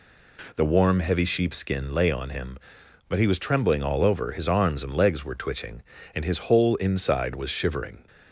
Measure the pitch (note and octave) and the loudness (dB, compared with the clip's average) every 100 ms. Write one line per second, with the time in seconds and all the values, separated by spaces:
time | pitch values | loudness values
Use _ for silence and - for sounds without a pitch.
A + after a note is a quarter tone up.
0 | _ - - - - - D#2 F2+ F#2 F#2 | _ -20 -20 -20 -12 -2 2 4 4 4
1 | E2 F2 E2+ - F2 - - C#2 C2+ D2+ | 2 0 0 0 -2 -4 -6 -6 -4 0
2 | F2 C2 C2+ C2+ B1+ C2 - - - - | 0 0 -6 -8 -10 -14 -18 -20 -20 -20
3 | _ F#2 G#2+ F#2 - C#3 G2+ D2 C#2 C#2+ | _ 0 2 0 0 0 2 2 0 2
4 | G2 F#2+ A#1+ C#2 D#2+ F#2+ F#2 C#2+ C#2 C#2+ | 2 0 -4 -4 0 2 2 0 -4 2
5 | G2+ D2+ C#2 B1+ - C2+ A1 A1+ - - | 2 2 -8 -6 -6 -6 -8 -14 -18 -20
6 | - - D#2+ E2+ - A#2 A#2 A2+ F#2+ F#2+ | -12 -6 -4 -4 4 4 6 2 0 2
7 | - C2+ B1+ C2 C2+ - F2 C#2 G#1 G1+ | 2 0 -2 -4 -4 -2 -2 -2 -8 -14
8 | - - - | -20 -20 -20